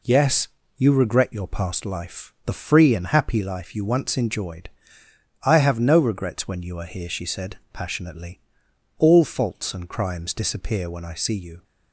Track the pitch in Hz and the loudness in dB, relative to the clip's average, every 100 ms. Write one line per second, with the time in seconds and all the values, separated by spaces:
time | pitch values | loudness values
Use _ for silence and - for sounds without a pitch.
0 | - 127 143 - - _ _ _ 135 139 | 4 4 4 2 0 _ _ _ 2 4
1 | 117 120 127 107 92 - 92 - 101 92 | 4 2 2 -2 -6 -4 0 -2 -2 -8
2 | 85 - - _ - - - 156 156 104 | -8 -12 -14 _ -8 -6 4 6 6 2
3 | 87 151 - 113 95 92 85 107 101 127 | 2 0 2 -4 -4 -8 -8 -8 -2 -2
4 | 135 - 117 107 90 82 - _ _ - | 0 0 -2 -2 -6 -10 -18 _ _ -20
5 | _ _ _ _ 135 156 139 113 123 165 | _ _ _ _ 2 4 4 2 4 4
6 | 131 98 92 - - 90 87 87 85 92 | 4 -2 -6 -6 -6 -6 -6 -8 -8 -8
7 | 87 - 87 - 95 - _ - 90 - | -8 -8 -6 -6 -8 -12 _ -10 -8 -8
8 | 87 80 87 - _ _ _ _ _ _ | -10 -10 -14 -14 _ _ _ _ _ _
9 | 156 170 151 - 107 - - 95 87 - | 6 6 4 -2 -4 -2 -6 -6 -8 -4
10 | 95 87 85 - - 98 - 104 87 85 | -4 -4 -4 -2 -2 -2 -4 -4 -4 -8
11 | 85 82 - 104 87 82 _ _ _ | -10 -4 -2 -2 -8 -16 _ _ _